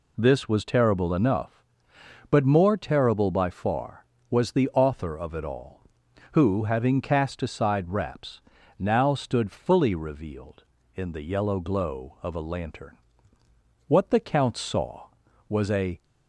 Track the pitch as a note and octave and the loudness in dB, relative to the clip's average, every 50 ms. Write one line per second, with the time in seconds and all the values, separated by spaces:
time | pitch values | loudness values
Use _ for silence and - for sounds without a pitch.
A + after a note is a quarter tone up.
0 | _ _ _ - A2 B2 C#3 C3+ - - A2 G#2 - - - B2 A#2+ A2 G2+ F2+ | _ _ _ 2 4 4 4 4 2 0 -2 -2 0 0 2 2 4 4 2 2
1 | F#2 E2+ F2+ F2+ G#2+ C3 B2 D2 - - _ _ _ _ _ _ _ _ _ - | 0 -2 0 0 2 0 0 -2 -4 -8 _ _ _ _ _ _ _ _ _ -20
2 | - - - - - _ - D3 C3+ C3+ C#3+ D#3+ F#3 G3+ G#3+ G3 - - D3+ D3 | -20 -20 -20 -20 -4 _ 2 4 4 6 6 6 6 6 2 0 -2 0 0 2
3 | C3 A#2+ A2 G2 G#2 F#2+ F2 F#2+ F2+ F2+ - - - G#2+ E2 C#2 A#1 - - - | 4 2 2 2 0 0 2 0 -2 -2 -4 -4 -4 -4 -4 -4 -8 -10 -16 -20
4 | _ _ _ _ _ _ A2+ A#2+ A#2+ - - C#3 B2+ - - C3 C3 C3+ C3 - | _ _ _ _ _ _ 0 0 0 0 0 0 0 2 2 2 2 2 0 -4
5 | - E2+ D2+ D#2 F2 E2 D#2+ D#2+ D2 D2 C2 B1 B1 - - _ _ - _ _ | -8 -8 -6 -8 -8 -8 -8 -8 -8 -8 -10 -10 -12 -18 -20 _ _ -20 _ _
6 | _ _ _ - - - - E3 D3 G#2+ F#2 G#2+ G#2+ G#2 A2+ A2+ A#2 B2+ C3+ C3+ | _ _ _ -20 -20 -2 2 4 4 4 2 0 0 -2 -2 0 2 2 0 0
7 | - - D3 C#3 C#3 C3 - - C3+ A2+ - - A#2 G#2 G#2 G2+ F2+ E2+ F#2 G#2 | 0 0 0 0 0 -2 -4 -8 -8 -8 -4 -2 -2 0 0 -2 -4 -4 -4 -4
8 | E2+ C2 B1 - - - - - _ _ _ _ - _ _ - F2+ G2+ A2 A#2+ | -4 -6 -10 -16 -18 -20 -20 -20 _ _ _ _ -20 _ _ -6 -2 2 2 2
9 | C3+ C#3+ C#3+ - - - - A#2+ A2+ F#2+ - - _ - F#3 F#3 D#3 A2+ F#2 D#2+ | 2 2 0 -2 -4 -2 0 0 0 -2 -6 -10 _ 2 2 4 4 2 0 -2
10 | D#2 D#2 D2 D2 E2 D#2 C#2 C2 B1+ A#1+ - - _ _ _ _ _ _ _ - | -6 -8 -10 -10 -12 -14 -14 -14 -18 -20 -20 -20 _ _ _ _ _ _ _ -8
11 | F#2 F2+ D#2 D#2+ D2+ D#2 F#2 G2 G#2 G#2 G2+ F#2+ E2+ F#2+ F#2+ G2 F2+ D#2 C2+ C2 | -8 -6 -6 -8 -6 -4 -2 -2 0 0 -2 -2 -2 -2 -2 -2 -2 -4 -6 -8
12 | C2 - - _ - F2+ E2 E2+ D#2 D#2+ F2 F2+ E2+ D2+ - - D2 C#2+ - _ | -12 -16 -16 _ -10 -8 -6 -6 -8 -6 -6 -6 -8 -10 -12 -16 -20 -20 -20 _
13 | _ _ _ _ _ _ _ _ _ _ _ _ _ _ _ _ _ - C#3 F#3 | _ _ _ _ _ _ _ _ _ _ _ _ _ _ _ _ _ 2 2 2
14 | F#3+ _ - A3+ _ - - D3 C3+ A#2+ - - - - - G2 C2+ A#1+ - - | 4 _ -2 -2 _ 0 0 2 2 2 0 -4 -10 -4 -2 -4 -4 -4 -10 -18
15 | - - _ _ _ _ _ _ _ _ G#2 G#2 G#2 G2 G#2 G2 F#2+ F#2 E2+ - | -20 -20 _ _ _ _ _ _ _ _ -2 0 0 0 0 0 0 -2 -4 -8
16 | _ _ _ _ _ | _ _ _ _ _